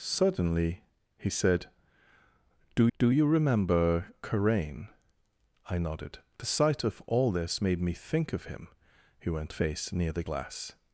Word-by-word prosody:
Suddenly 85 - +1 0.3
he - - -3
said 90 -1 +2 1.1
Do 115 - +6
Do 120 -2 +5
you 145 +4 +5
remember 95 - +3
Karain? 100 -8 0 0.8
I 90 - -2
nodded. 80 -2 -6 0.2
The - - -12
sight 150 -4 +3
of 110 - -3
all 120 -1 +3
this 85 +2 -2
made 90 -4 0
me 90 -1 0
think 155 - -2
of - - -5
him, - - -12 0.5
he 85 - -4
went 75 -1 -6
face 80 +4 -3
near 85 -4 -1
the 85 +2 -3
glass - - -7
90 Hz, 145 wpm, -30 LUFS, 85-120 Hz, 1.1 s, Do